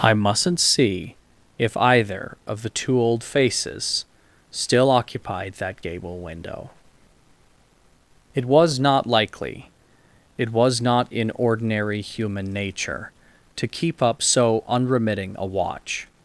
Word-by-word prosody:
I 110 - +7
mustn't 110 - +2
see 95 - +3 0.5
if 115 -1 -1
either 120 0 +2
of 110 +1 -8
the 110 - -5
two 130 +2 0
old 115 0 +1
faces 125 -4 0 0.4
still 125 +2 +3
occupied 125 -3 -1
that - - -8
gable 90 +1 -10
window. 85 0 -13 1.6
It 135 -2 -2
was 150 +1 +5
not 135 -3 +3
likely. 110 -4 -1 0.7
It 115 -2 -3
was 120 +1 +3
not 120 0 +2
in 110 -1 -3
ordinary 110 -3 -1
human 100 -2 -7
nature 100 -1 -6 0.5
to - - -3
keep 165 -3 -4
up 120 -2 +1
so 115 -3 +4
unremitting 115 -6 -1
a 95 - -5
watch. 95 +1 -5
115 Hz, 120 wpm, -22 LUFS, 100-125 Hz, 1.6 s, I